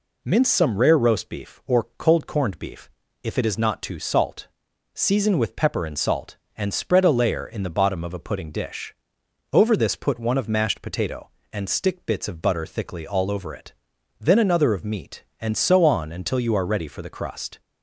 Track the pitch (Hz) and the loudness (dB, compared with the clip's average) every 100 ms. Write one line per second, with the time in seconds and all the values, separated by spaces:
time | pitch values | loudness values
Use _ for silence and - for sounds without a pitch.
0 | _ _ 117 202 262 - 143 98 135 160 | _ _ 0 2 2 2 2 4 4 6
1 | 117 107 - 73 65 - - 123 - _ | 4 2 -2 -10 -12 -18 0 0 0 _
2 | 160 165 - 151 120 85 73 57 - _ | 4 4 2 -2 -2 -4 -10 -12 -20 _
3 | _ _ 113 - 110 98 113 - - 87 | _ _ -4 0 0 0 -2 -2 -8 -8
4 | - 131 80 - - _ _ _ _ - | 0 2 0 -4 -20 _ _ _ _ -6
5 | - 202 202 175 113 - 156 104 80 76 | 0 2 2 2 0 0 0 0 -4 -4
6 | - 73 67 - _ - 104 - - 180 | -2 -2 -4 -20 _ -6 -4 -4 2 4
7 | 180 123 120 73 69 104 92 82 98 90 | 4 4 2 0 -6 -6 -4 0 0 0
8 | 85 87 - 95 80 104 90 - - _ | -6 -8 -6 -6 -4 -6 -6 -10 -14 _
9 | _ _ _ _ _ 156 220 190 110 - | _ _ _ _ _ 2 4 2 0 0
10 | - 120 117 131 107 107 107 - 107 - | -4 -2 -2 -2 0 0 0 -4 -6 -4
11 | 98 67 - _ _ 104 98 - 190 180 | -4 -4 -12 _ _ -8 -4 -2 -2 -2
12 | - 104 - 82 101 85 78 - 98 87 | -4 -4 -4 -2 0 0 -4 -6 -6 -8
13 | 78 95 95 101 87 69 - _ _ _ | -4 -2 0 -4 -6 -12 -16 _ _ _
14 | _ _ 110 214 202 175 143 98 104 104 | _ _ 2 4 4 2 2 0 -2 -6
15 | - - _ _ 113 110 - 185 165 101 | -8 -20 _ _ -4 -2 2 4 6 4
16 | 78 85 90 127 117 104 92 104 78 - | -2 -6 -2 0 2 0 2 -2 -2 -8
17 | 82 - 71 - - - _ _ | -10 -6 -8 -6 -12 -14 _ _